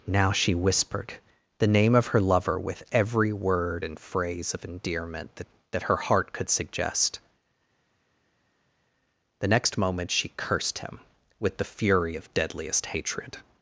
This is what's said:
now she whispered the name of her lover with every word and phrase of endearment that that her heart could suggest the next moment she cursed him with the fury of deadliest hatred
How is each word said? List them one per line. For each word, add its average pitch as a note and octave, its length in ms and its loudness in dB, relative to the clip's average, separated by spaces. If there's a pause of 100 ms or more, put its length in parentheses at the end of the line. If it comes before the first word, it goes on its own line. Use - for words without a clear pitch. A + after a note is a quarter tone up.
now G2 240 4
she G2+ 240 2
whispered - 600 0 (440)
the A2 80 4
name G#2 260 6
of A#2+ 140 6
her A2+ 140 4
lover F#2 380 2
with F#2 320 -8
every A2 400 2
word F2 540 -2
and D#2 160 -8
phrase F2 560 -4
of - 100 -10
endearment E2 720 -8
that - 100 -12 (240)
that F2+ 120 -2
her F#2+ 140 2
heart - 340 0
could - 180 -6
suggest - 720 -2 (2250)
the G2+ 80 -2
next A2 300 2
moment F#2 340 0
she - 240 -2
cursed - 440 -2
him - 200 -12 (400)
with - 180 -2
the - 60 -2
fury F2 540 2
of - 180 -12
deadliest - 540 -4
hatred - 500 -6 (240)